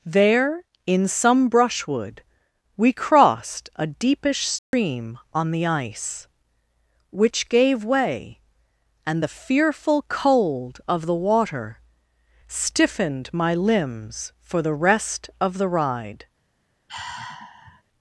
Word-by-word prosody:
There, 235 - +3 0.2
in 185 +1 +2
some 245 +6 +4
brushwood, 220 - 0 0.5
we 235 +5 +4
crossed 260 - +4
a 155 - -3
deepish 270 - -1
stream 125 - -3
on 160 +1 -2
the 165 +1 -1
ice, 135 -10 -4 0.9
which 220 +6 +1
gave 250 -1 +3
way, 260 +3 -2 0.7
and 160 +1 -2
the 155 - -1
fearful 295 - 0
cold 155 - 0
of 170 -2 -2
the 175 -1 0
water 170 - -1 0.7
stiffened 195 - -1
my 170 0 0
limbs 145 - -2
for 170 -2 -2
the 155 -1 -2
rest 195 +7 +1
of 190 0 -1
the 195 -1 0
ride. 125 - -4
185 Hz, 105 wpm, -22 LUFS, 150-245 Hz, 0.9 s, some